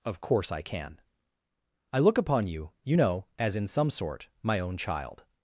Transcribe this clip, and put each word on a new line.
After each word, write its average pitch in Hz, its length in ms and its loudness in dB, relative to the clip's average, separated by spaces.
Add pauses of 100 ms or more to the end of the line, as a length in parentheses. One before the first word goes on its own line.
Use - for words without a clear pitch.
"Of 104 180 -6
course 107 300 2
I 78 100 -4
can." - 380 -8 (920)
"I 131 60 2
look 202 180 6
upon 139 300 2
you, 78 240 -8 (120)
you 147 140 2
know, 95 300 4 (120)
as 107 180 0
in 104 120 -2
some 147 220 2
sort 76 380 -6 (140)
my 110 180 0
own 90 180 -4
child. 73 460 -6 (200)